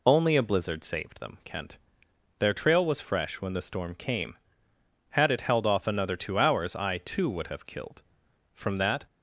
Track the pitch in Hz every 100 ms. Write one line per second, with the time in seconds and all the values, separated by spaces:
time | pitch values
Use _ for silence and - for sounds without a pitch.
0 | 123 151 165 147 107 98 87 80 - 80
1 | - - 55 - - 80 - - _ _
2 | _ _ _ _ 107 101 151 170 170 143
3 | - 92 80 - 95 90 - 98 87 87
4 | - 117 85 - _ _ _ _ _ _
5 | _ - 151 123 - 120 107 101 - 104
6 | 92 90 - 98 147 117 87 - 98 90
7 | - - 170 87 - 73 - - - -
8 | _ _ _ _ _ _ 110 98 98 131
9 | - _